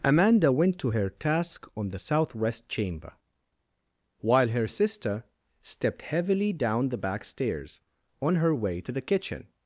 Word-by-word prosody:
Amanda 175 Hz, +5 st, +6 dB
went 175 Hz, +7 st, +3 dB
to 125 Hz, -, -1 dB
her 105 Hz, -4 st, 0 dB
task 165 Hz, -, -2 dB
on 105 Hz, -2 st, -4 dB
the 95 Hz, 0 st, -7 dB
southwest 115 Hz, -3 st, -1 dB
chamber 90 Hz, -8 st, -4 dB, 1.1 s
while 125 Hz, +2 st, +5 dB
her 115 Hz, -1 st, 0 dB
sister 120 Hz, -, -1 dB, 0.4 s
stepped -, -, -3 dB
heavily 195 Hz, +6 st, +1 dB
down 125 Hz, -3 st, 0 dB
the 125 Hz, -, -3 dB
back 95 Hz, 0 st, -4 dB
stairs -, -, -5 dB, 0.4 s
on 155 Hz, +6 st, +2 dB
her 165 Hz, -1 st, +3 dB
way 100 Hz, -, -2 dB
to -, -, -7 dB
the 135 Hz, -, -3 dB
kitchen. 195 Hz, +8 st, -2 dB
130 Hz, 150 wpm, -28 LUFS, 110-170 Hz, 1.1 s, Amanda